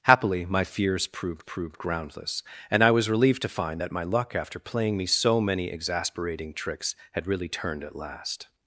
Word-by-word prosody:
Happily 110 -9 +7
my 95 +1 +2
fears 95 0 0
proved 90 -4 -7
proved 85 -2 -9
groundless, 80 -4 -4 0.3
and 105 +2 +5
I 115 - +10
was 115 -1 +4
relieved 130 +4 +5
to - - 0
find 80 -4 -4
that 90 0 -4
my 90 -1 -3
luck 120 +8 -1
after - - -4
playing 110 -3 -1
me 95 - -2
so 115 +5 +5
many 95 -3 0
exasperating 80 -1 -3
tricks - - -3 0.2
had - - -4
really 90 -3 -2
turned 75 -5 -4
at - - -12
last. - - -7
95 Hz, 185 wpm, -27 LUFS, 85-110 Hz, 0.3 s, I